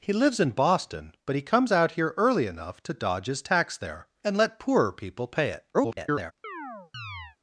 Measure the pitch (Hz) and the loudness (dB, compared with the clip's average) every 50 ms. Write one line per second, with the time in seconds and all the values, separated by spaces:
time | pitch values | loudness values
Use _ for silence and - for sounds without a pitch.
0 | - - 196 220 269 294 240 - 180 135 107 - 135 165 185 147 - _ - 78 | -2 -2 0 4 2 2 4 4 0 2 4 4 4 4 4 2 0 _ -10 -12
1 | 76 78 _ _ _ - 135 143 139 - - 240 262 226 202 170 165 160 - 165 | -12 -14 _ _ _ -4 -4 -4 0 2 4 4 4 4 4 4 4 2 2 -2
2 | 165 160 - - 208 254 254 185 123 98 85 85 82 85 - - _ - - - | -2 -2 0 2 2 2 2 2 0 -2 -4 -8 -10 -10 -12 -10 _ -10 -6 -4
3 | 113 98 90 95 95 120 135 127 - - 180 175 160 - - - 101 82 76 - | -2 -2 -2 -2 -2 -6 -6 -6 -2 0 2 2 2 0 -6 -10 -10 -10 -10 -12
4 | - _ _ _ - 208 196 202 220 220 - _ - 269 269 208 123 101 90 - | -16 _ _ _ -4 -2 2 2 2 2 0 _ -2 2 4 4 4 2 0 -6
5 | 104 92 - - 123 - - - 151 113 82 - _ _ - 151 135 117 - - | -12 -10 -6 -8 -8 -4 -2 -2 -2 -2 -4 -8 _ _ 0 0 0 0 -4 -6
6 | 80 - 147 123 87 80 _ _ - - - - - - - 101 87 _ - 1077 | -4 -4 -4 -4 -4 -10 _ _ -16 -14 -12 -10 -10 -12 -12 -16 -18 _ -16 -14
7 | 1077 1077 1077 1047 988 - _ _ | -12 -12 -12 -14 -16 -18 _ _